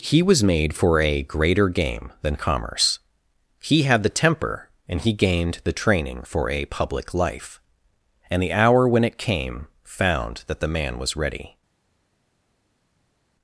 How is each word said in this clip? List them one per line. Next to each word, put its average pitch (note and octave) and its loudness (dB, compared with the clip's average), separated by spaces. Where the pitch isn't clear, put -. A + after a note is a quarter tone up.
He D#3+ 4
was F3+ 4
made D#2 2
for E2 2
a D2 2
greater F2 2
game B1+ -4
than D2 -2
commerce; - -2
he D3 2
had B2 4
the G#2 2
temper - -2
and F2 -4
he A2+ 0
gained F2 0
the E2+ -2
training C#2 -2
for B1+ -4
a C#2+ -4
public - -6
life, - -4
and F2+ 0
the E2 -2
hour A#2+ 4
when A#2 4
it - -6
came C#2 -4
found C2+ -4
that - -6
the D#2 -2
man D2 -4
was C2 -6
ready. C#2+ -6